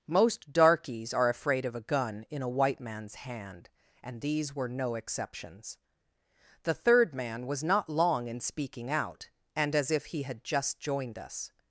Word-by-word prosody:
Most 190 -2 +3
darkies 160 -8 +5
are 125 -1 +4
afraid 130 +2 0
of 125 -2 -4
a 120 - -6
gun 110 -4 -2
in 145 -2 -6
a 125 - -2
white 135 +2 +2
man's 110 -3 -9
hand, 100 -9 -11 0.3
and 120 -2 -11
these 150 -1 -2
were 130 -3 -3
no 125 -1 -3
exceptions. 115 - -7 0.9
The 165 - +1
third 235 - +6
man 125 -2 -5
was 145 +2 -3
not 190 +2 +3
long 155 -5 +2
in 120 +1 -7
speaking 130 -2 -5
out, 155 +1 -2 0.3
and 150 0 +1
as 145 -1 +2
if 155 -2 +1
he 155 -4 -5
had 130 -3 -9
just 140 -1 0
joined 135 -6 -4
us. - - -8
135 Hz, 175 wpm, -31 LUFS, 120-155 Hz, 0.9 s, third